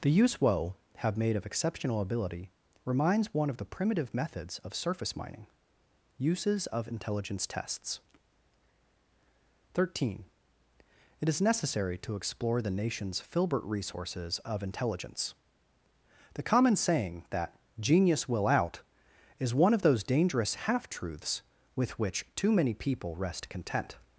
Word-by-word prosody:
The 140 - +4
use 235 +9 +6
wo 95 -3 +3 0.2
have 110 -3 -1
made 115 0 +2
of 100 - -3
exceptional 135 -9 -1
ability 95 -3 -4 0.3
Reminds 170 - +2
one 150 -1 +1
of 120 - -9
the 100 - -7
primitive 160 - -1
methods - - -4
of - - -12
surface - - -2
mining. - - -11 0.7
USES 185 - +1
OF 115 0 -4
INTELLIGENCE 105 -4 -3
TESTS - - -5 1.7
thirteen 140 - 0 1.0
It 155 - -2
is 160 +3 +2
necessary 135 - +2
to 105 +2 -6
explore 115 +5 -1
the 105 - -2
nation's 100 -1 -2
filbert 175 - 0
resources 90 -3 -4
of 105 -3 -5
intelligence. 100 -1 -3 1.0
The - - -5
common 240 -2 +6
saying 90 - +1
that" 85 - -4 0.2
genius 160 - +5
will 105 -4 +2
out" 85 -1 +3 0.6
is 125 -2 0
one 180 - +7
of 220 - +2
those 140 - +6
dangerous 130 - +3
half 240 +3 +1
truths 80 -4 -4 0.3
with 125 -2 -2
which 100 -4 -1
too 210 +3 +3
many 165 - +5
people 110 - -3
rest 90 0 -5
content. - - -5
115 Hz, 135 wpm, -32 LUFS, 100-165 Hz, 1.7 s, one